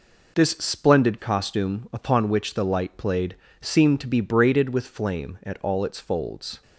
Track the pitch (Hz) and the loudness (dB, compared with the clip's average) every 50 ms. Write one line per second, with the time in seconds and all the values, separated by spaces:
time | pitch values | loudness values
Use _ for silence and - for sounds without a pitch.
0 | _ _ _ _ _ _ _ - 160 - - - - - - - - 143 143 139 | _ _ _ _ _ _ _ 2 2 2 0 -8 -8 -10 -10 0 4 6 6 6
1 | 123 120 107 - - 113 104 98 98 - - 107 98 95 98 107 123 - - 113 | 6 2 0 -2 -4 -2 -2 -2 -2 -2 -4 -2 -2 -2 -4 -6 -8 -10 -12 -10
2 | - - 131 120 107 104 107 107 104 - - 113 101 95 95 92 92 - _ - | -2 0 0 2 2 2 0 -2 -2 -4 -4 -4 -2 0 -2 -2 -4 -6 _ -6
3 | - 104 92 90 90 90 - _ _ _ _ _ - - - 160 156 147 143 135 | -4 -2 -2 -2 -2 -4 -8 _ _ _ _ _ -12 -2 2 4 4 4 4 0
4 | - 120 127 120 101 - 113 113 117 127 127 139 135 131 123 127 117 - _ - | -2 -2 -2 -2 -2 0 2 4 4 4 4 2 0 0 -2 -4 -6 -6 _ -4
5 | 107 101 90 82 71 71 90 - - 98 95 - - 98 95 95 101 - - - | -4 -4 -4 -4 -8 -10 -14 -14 -12 -12 -10 -6 -4 -4 -2 -2 -2 -4 -6 -10
6 | - - 95 82 71 55 53 - - - - - _ _ _ | -6 -4 -4 -4 -4 -8 -10 -12 -14 -14 -16 -16 _ _ _